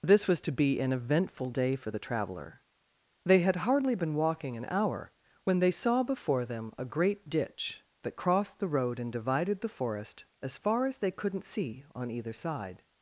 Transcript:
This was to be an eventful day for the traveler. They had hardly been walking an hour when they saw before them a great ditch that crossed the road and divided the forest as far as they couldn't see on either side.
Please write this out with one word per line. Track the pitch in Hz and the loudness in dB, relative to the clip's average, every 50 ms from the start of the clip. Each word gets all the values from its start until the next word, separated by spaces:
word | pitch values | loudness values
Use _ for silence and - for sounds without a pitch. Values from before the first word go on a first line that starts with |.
| - | 8
This | 151 202 208 - | 8 6 6 8
was | - 180 - | 2 2 2
to | - - | 0 -4
be | 135 - 147 139 139 - | 2 2 2 2 4 2
an | 127 131 | 2 0
eventful | 131 127 120 120 147 156 - 120 - - 127 127 | 0 0 2 2 2 2 2 0 -4 -6 -6 -2
day | 120 135 127 131 135 | 0 0 2 2 0
for | 131 - 110 | -2 -4 -6
the | 101 104 | -6 -6
traveler. | - - 123 113 104 92 92 85 71 85 - - _ _ _ _ _ _ _ _ _ _ _ _ _ | -4 -2 -2 -2 -2 -2 -4 -8 -10 -12 -14 -20 _ _ _ _ _ _ _ _ _ _ _ _ _
They | 170 190 185 | 4 4 6
had | 170 190 180 175 | 6 2 0 0
hardly | 156 214 269 285 262 262 247 | 2 2 2 2 2 0 0
been | 180 165 160 151 | 0 0 0 0
walking | 147 156 160 160 - - 135 120 | 2 2 0 0 -2 -6 -8 -6
an | 113 117 - | -6 -6 -2
hour | - 196 214 175 117 - - - _ _ _ _ _ _ _ | -2 0 0 0 -2 -4 -8 -10 _ _ _ _ _ _ _
when | 196 185 180 | 2 2 4
they | 180 180 | 4 2
saw | 175 - - 233 240 254 254 | 2 2 0 2 2 2 2
before | 240 269 - - - 139 127 123 | 0 -2 -2 0 0 0 0 0
them | 117 120 113 113 110 - - | -2 -4 -6 -6 -8 -8 -8
a | 131 | -10
great | 120 - 147 175 196 202 202 _ 147 | -6 0 2 2 2 2 -2 _ -2
ditch | 143 156 127 - - - - - - - _ _ _ _ - | 0 0 0 -2 -6 -10 -10 -10 -10 -12 _ _ _ _ -8
that | 113 - | -8 -8
crossed | - - - 180 196 208 - - _ | -2 0 2 2 2 2 -2 -4 _
the | 202 | -4
road | 175 147 135 127 123 120 117 | 0 0 0 0 0 -2 -2
and | 120 120 | -4 -4
divided | 113 120 110 131 131 143 175 190 208 190 | -4 -2 0 0 0 2 2 0 -2 -2
the | - | -4
forest | 214 - - 131 117 107 104 104 - - - - _ _ _ | -8 -4 -2 -2 -2 -2 -4 -6 -8 -12 -16 -16 _ _ _
as | - 135 - | -8 -8 -8
far | - - 208 220 240 262 | -2 0 0 2 2 0
as | 269 262 | -2 -2
they | - 208 185 | -2 -2 -2
couldn't | 185 - - 202 180 190 - | -2 -2 -4 -4 -4 -4 -8
see | - - 220 175 120 110 127 - - _ | -6 -4 -4 -4 -4 -6 -10 -16 -12 _
on | 120 123 123 | -6 -6 -4
either | 117 120 110 113 | -4 -6 -6 -6
side. | 110 - - 165 156 127 101 92 92 - _ _ _ _ | -8 -6 -6 -6 -4 -4 -6 -8 -10 -14 _ _ _ _